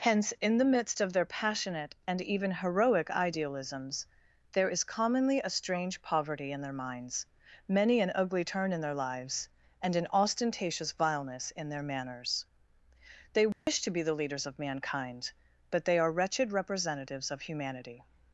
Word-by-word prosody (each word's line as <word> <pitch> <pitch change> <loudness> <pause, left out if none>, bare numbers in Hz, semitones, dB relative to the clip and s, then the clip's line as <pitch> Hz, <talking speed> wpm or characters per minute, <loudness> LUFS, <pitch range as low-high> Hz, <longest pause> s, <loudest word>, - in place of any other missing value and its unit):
Hence, 215 -3 +4
in 215 +2 +5
the 260 - +6
midst 250 -5 +3
of 200 -3 +1
their 180 -2 +3
passionate 190 -8 -1
and 180 0 0
even 200 +1 0
heroic 185 +1 +3
idealisms, 140 -5 -2 0.4
there 190 -1 +3
is 180 - +2
commonly 260 +4 +3
a 190 - -3
strange 180 0 -1
poverty 150 -3 -1
in 140 - -6
their 140 -1 -6
minds, 125 -1 -5 0.4
many 210 +5 +5
an 190 - +3
ugly 185 -2 +1
turn 190 0 -1
in 170 - -1
their 145 -2 -2
lives, 130 - -3 0.3
and 180 -1 +1
an 170 - +1
ostentatious 195 -6 +2
vileness 140 -6 -1
in 160 -3 -8
their 145 -1 -5
manners. 125 -3 -2 0.9
They 215 0 +7
wish 295 +8 0
to 220 - -1
be 170 -2 0
the 160 -1 +1
leaders 145 -2 -2
of 140 -1 -9
mankind, 135 -3 -4 0.4
but 175 - +1
they 175 -2 +5
are 165 0 +4
wretched 195 +6 +1
representatives 155 -9 -2
of 140 -1 -7
humanity. 130 - -8
165 Hz, 160 wpm, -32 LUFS, 140-195 Hz, 0.9 s, They